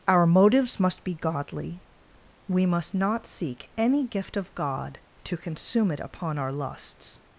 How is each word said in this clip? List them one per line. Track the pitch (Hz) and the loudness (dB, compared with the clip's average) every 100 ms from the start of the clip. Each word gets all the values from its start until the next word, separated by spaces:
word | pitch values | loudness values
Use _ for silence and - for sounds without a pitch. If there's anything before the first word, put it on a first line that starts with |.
| - | 4
Our | 180 | 4
motives | 170 180 208 254 254 - | 6 8 8 6 2 0
must | 185 - | 0 0
be | - | -6
godly: | 170 165 156 143 151 147 175 - _ _ - - _ - | -4 -4 -4 -6 -8 -8 -10 -16 _ _ -20 -20 _ -2
we | 185 185 | 2 2
must | 175 - | 2 0
not | 190 196 220 - | -2 0 -2 -6
seek | - 151 123 - - | -6 -6 -6 -10 0
any | 233 285 | 2 2
gift | 254 196 - 202 | 0 -4 -4 -6
of | 180 | -6
God | - 143 135 135 135 _ - | -6 -4 -4 -8 -12 _ -14
to | - - | -8 -6
consume | 175 160 - 233 208 | -6 -6 -2 0 0
it | 170 | -2
upon | - - 170 151 | -8 -8 -6 -4
our | 131 | -4
lusts. | 147 135 143 - - - - _ | -4 -6 -8 -10 -10 -14 -14 _